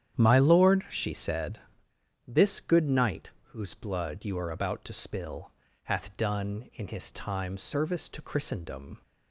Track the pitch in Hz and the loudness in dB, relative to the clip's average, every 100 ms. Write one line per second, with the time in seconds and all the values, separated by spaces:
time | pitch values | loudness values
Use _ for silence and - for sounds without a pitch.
0 | _ - 110 131 143 170 185 190 - - | _ 2 6 6 8 8 8 4 0 -6
1 | - - - 80 78 107 - _ _ _ | -4 0 0 -2 -4 -8 -16 _ _ _
2 | _ _ - 123 202 - - 170 151 131 | _ _ -2 2 4 2 2 2 4 2
3 | 117 90 - _ _ 117 101 - 107 92 | 2 -2 -12 _ _ -8 -8 -8 -4 -2
4 | 82 76 104 92 85 82 95 - - - | -2 -4 -4 -4 -4 -4 -4 -4 -4 -2
5 | - 101 85 73 - _ _ _ - 98 | -2 -4 -6 -10 -12 _ _ _ -4 -4
6 | - - 104 104 101 104 127 - 101 101 | -4 -4 -2 0 -4 -6 -10 -10 -8 -4
7 | - - - 95 95 98 - 143 156 180 | -4 -4 -6 -4 -4 -2 -2 0 -2 -4
8 | - - - 147 - 107 82 67 69 98 | -6 -10 -6 -2 0 -2 -6 -10 -10 -16
9 | _ _ _ | _ _ _